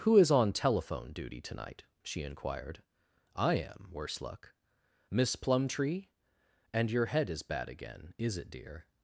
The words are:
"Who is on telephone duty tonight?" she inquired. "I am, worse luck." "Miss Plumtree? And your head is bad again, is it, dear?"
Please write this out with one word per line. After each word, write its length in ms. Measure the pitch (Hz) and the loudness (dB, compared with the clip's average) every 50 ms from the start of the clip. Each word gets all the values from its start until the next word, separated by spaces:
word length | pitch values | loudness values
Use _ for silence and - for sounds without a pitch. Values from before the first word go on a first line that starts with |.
"Who 160 | - 220 226 | 6 10 10
is 140 | 208 175 139 | 10 10 10
on 200 | 151 127 113 101 | 8 6 6 4
telephone 600 | 95 - - 135 117 90 76 - 76 64 58 62 78 | 2 2 2 2 2 2 0 -2 -6 -6 -6 -8 -8
duty 280 | - 71 60 - 62 | -8 -8 -8 -10 -12
tonight?" 420 | - - - 55 53 - - - - _ _ _ _ | -10 -10 -10 -8 -10 -10 -12 -16 -20 _ _ _ _
she 200 | - - 87 73 | -8 -6 -6 -6
inquired. 580 | 71 71 - - 71 67 67 65 71 - - _ _ _ _ _ _ _ _ _ _ _ | -6 -8 -6 -6 -6 -6 -4 -6 -10 -12 -12 _ _ _ _ _ _ _ _ _ _ _
"I 200 | - 107 156 175 | 0 0 2 2
am, 340 | 101 78 - - - - 92 | 0 -2 -6 -12 -16 -16 -12
worse 280 | - 73 76 73 - - | -8 -8 -6 -6 -6 -8
luck." 340 | 67 - - - - - _ _ _ _ _ _ _ _ _ _ _ _ | -8 -10 -10 -12 -16 -20 _ _ _ _ _ _ _ _ _ _ _ _
"Miss 260 | 95 113 127 - - | 0 0 0 0 -2
Plumtree? 720 | - - 131 127 127 135 127 - - 139 143 170 190 196 _ _ _ _ _ _ _ _ _ _ _ _ _ | -4 0 2 2 2 2 0 -2 -2 -2 -2 -2 -4 -8 _ _ _ _ _ _ _ _ _ _ _ _ _
And 180 | - 113 117 110 | -2 0 0 2
your 160 | 113 123 117 | 2 0 0
head 240 | 110 127 156 147 95 | 2 0 0 0 0
is 120 | 82 78 | -4 -8
bad 260 | - - 76 65 60 | -6 -6 -4 -4 -4
again, 460 | 60 64 - 60 57 57 - - 87 - | -6 -10 -12 -12 -12 -12 -14 -16 -18 -8
is 200 | - 113 117 104 | -4 -4 -2 -2
it, 120 | 90 - - | -4 -8 -8
dear?" 360 | - 64 69 - 73 76 - _ _ _ | -12 -12 -12 -12 -14 -14 -16 _ _ _